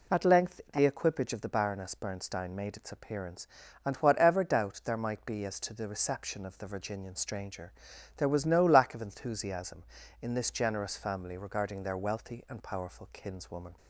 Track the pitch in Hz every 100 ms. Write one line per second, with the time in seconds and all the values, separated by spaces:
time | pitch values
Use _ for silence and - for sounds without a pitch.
0 | _ 180 185 180 180 - - 143 143 -
1 | 165 156 127 107 110 110 104 98 92 -
2 | 104 92 - 95 90 92 101 - - -
3 | - 107 90 90 - - - - 139 135
4 | 151 147 170 185 175 127 101 - - 113
5 | 110 107 - 107 98 - - 110 107 104
6 | - 131 - - 95 - 98 98 - 98
7 | 95 92 - 104 101 - 85 - - -
8 | - - 139 143 156 165 180 143 123 117
9 | 104 - 123 107 101 92 90 82 - -
10 | - - 120 120 117 - 117 107 101 -
11 | 104 98 90 90 98 107 101 98 95 95
12 | 101 110 - 120 - 113 - 98 90 -
13 | 104 - 104 92 - 87 87 90